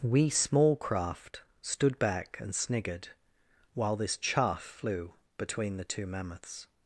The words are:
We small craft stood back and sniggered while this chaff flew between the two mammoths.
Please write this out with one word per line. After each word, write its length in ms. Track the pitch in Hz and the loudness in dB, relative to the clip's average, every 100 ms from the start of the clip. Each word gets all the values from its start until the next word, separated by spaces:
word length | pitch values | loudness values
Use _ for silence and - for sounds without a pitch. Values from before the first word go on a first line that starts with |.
We 280 | 120 131 156 | 6 6 6
small 460 | - - 143 151 143 | 2 4 6 6 6
craft 640 | - 101 87 82 - - - _ | 0 0 0 -6 -12 -20 -20 _
stood 380 | - - 139 131 | -8 2 2 4
back 380 | 107 92 - - | 0 0 -6 -10
and 160 | 101 | -6
sniggered 540 | - - 120 98 87 - - _ _ _ _ _ | -4 -2 -2 -4 -8 -12 -20 _ _ _ _ _
while 220 | 131 107 107 | -2 0 0
this 200 | 107 - | -2 -2
chaff 460 | - - 120 85 | 0 2 2 0
flew 540 | - - 113 92 85 - _ - | -8 -6 -4 -4 -6 -14 _ -8
between 380 | 110 - 104 95 | -6 -4 -4 -4
the 80 | |
two 200 | 90 - | -6 -6
mammoths. 640 | 92 95 92 85 - - - _ | -6 -6 -8 -10 -14 -16 -18 _